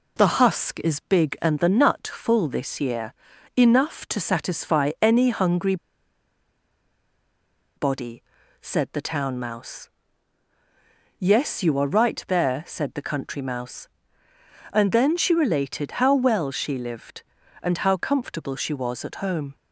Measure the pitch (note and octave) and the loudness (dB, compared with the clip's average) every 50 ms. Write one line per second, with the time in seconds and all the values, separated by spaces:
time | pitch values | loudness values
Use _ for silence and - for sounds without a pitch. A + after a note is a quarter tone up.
0 | _ _ _ - G#3 E3+ - - B3+ A3 - - - - - - - E3 D3 - | _ _ _ 2 2 4 6 4 4 4 4 0 -8 -10 -10 -2 -2 -2 -2 -2
1 | _ _ F#3+ F3 D#3+ C#3 - - - E3 D3+ D3 F3 F3+ F#3+ A3+ C#4+ G#3+ - - | _ _ 2 2 2 2 -2 -2 0 0 2 2 2 2 4 4 4 4 2 0
2 | - - - - - - A#3 A3+ F3 C#3 A#2+ B2 A#2+ - - - D3 B2+ A#2+ A#2 | -8 -14 -14 -6 0 0 2 2 2 0 -2 -4 -6 -6 -6 -4 -4 -2 -2 -4
3 | A2+ G#2+ - _ _ - - - - - _ - B3 A#3 A#3 B3+ C#4 D#4 - - | -6 -8 -12 _ _ -20 -20 -20 -20 -4 _ 4 6 6 6 6 2 0 -6 -16
4 | - _ - G3+ - - F#3+ D#3+ - - E3+ - - - E3 D3+ C#3 D3 - _ | -12 _ -6 -6 -2 -2 -2 -2 -2 -4 -6 -6 -2 0 2 2 2 0 0 _
5 | - A3 A#3 A#3+ B3+ B3+ G#3+ - G3 F3 F3 F3 - G3 F#3+ F3 _ _ _ _ | 2 4 4 4 4 2 2 2 2 2 2 2 0 0 -2 -2 _ _ _ _
6 | _ _ _ _ _ _ _ _ _ _ _ _ _ _ _ _ _ _ _ _ | _ _ _ _ _ _ _ _ _ _ _ _ _ _ _ _ _ _ _ _
7 | _ _ _ _ _ _ _ _ _ _ _ _ _ _ _ _ - C#3 C3+ - | _ _ _ _ _ _ _ _ _ _ _ _ _ _ _ _ -2 -2 0 -2
8 | B2 A#2+ A#2 - _ _ _ _ _ _ _ _ - - - D#3 C#3 - - - | -6 -10 -10 -12 _ _ _ _ _ _ _ _ -18 -4 -2 -2 -2 0 -4 -8
9 | - - - C#3+ C#3 C3+ B2+ B2 B2 A#2+ A#2 A#2 - - - - - _ _ _ | -6 -4 -4 -2 -2 -2 -2 -4 -6 -6 -8 -10 -14 -16 -18 -18 -20 _ _ _
10 | _ _ _ _ _ _ _ _ _ _ _ _ _ _ _ _ _ _ _ _ | _ _ _ _ _ _ _ _ _ _ _ _ _ _ _ _ _ _ _ _
11 | _ _ _ _ F3+ F3+ G3+ A#3 D4 - - - - E3 C#3 C#3 C#3+ C#3 D#3 G#3 | _ _ _ _ 2 4 4 4 2 -2 -6 -2 0 0 2 2 -2 0 2 2
12 | A#3 A3+ - - - - F#3 F3+ D#3 C3 B2+ C#3+ D#3+ - - - D#3 C3 - D3+ | 2 2 -2 -6 -6 -2 0 0 2 0 -2 -4 -6 -12 -6 -6 -6 -4 -4 -8
13 | - - D3 C#3 - - - C#3+ C3+ C3 B2 B2 B2 - - - - _ _ _ | -8 -6 -6 -6 -6 -6 -8 -8 -6 -6 -6 -6 -8 -10 -14 -18 -18 _ _ _
14 | _ _ _ _ _ _ _ _ _ _ - - - - - G#3+ G#3 G3+ G3 A#3 | _ _ _ _ _ _ _ _ _ _ -20 -20 -20 -2 2 2 2 4 4 4
15 | C4 D4 E4 F4 - - E4 E4 D#4 A3+ E3+ C#3+ C#3 - - - D3+ - - - | 4 2 2 0 2 2 2 2 4 2 2 0 0 -2 -4 -6 -6 -6 -2 0
16 | B3 C4+ C#4+ C4+ B3 B3+ A3+ G3 D#3 C3+ C3 - - - C#3 B2 B2 A#2+ A#2+ A#2 | 2 2 4 4 2 2 2 0 -2 -4 -4 -6 -4 -4 -4 -4 -4 -6 -8 -10
17 | - - _ - _ _ _ _ _ _ _ - - F3+ F3+ - - G3 F#3+ F#3 | -12 -18 _ -20 _ _ _ _ _ _ _ -6 -2 -2 -2 0 2 0 0 0
18 | - - D4 C#4 A#3+ - - - - C#3 C3+ - - - D3+ C3 C3 A#2+ B2 - | 0 0 0 -2 -2 -4 -10 -8 -6 -6 -6 -6 -4 -4 -4 -2 -2 -4 -4 -6
19 | - C3 - - - F#3+ F3+ D#3+ C#3+ C#3 C#3 _ _ _ | -8 -10 -8 -6 -4 -2 -2 -2 -4 -6 -10 _ _ _